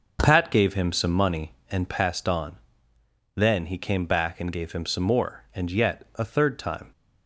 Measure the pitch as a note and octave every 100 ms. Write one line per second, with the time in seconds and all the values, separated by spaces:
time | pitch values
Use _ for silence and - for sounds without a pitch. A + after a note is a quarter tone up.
0 | _ - - D#3+ D#3+ A2 G2 G2 F2+ E2+
1 | F2 F2 G2 E2 D#2 _ _ F#2+ F2+ -
2 | F#2 - - F2 D2+ - _ _ _ _
3 | _ _ _ - G#2+ G2+ E2 F2+ - F#2+
4 | E2+ F2 E2 - F2 E2+ E2 F2 E2 -
5 | F#2 B2 - - - F#2+ F2 G2 A2 -
6 | - - A2 - D3 C#3+ - - - _
7 | _ _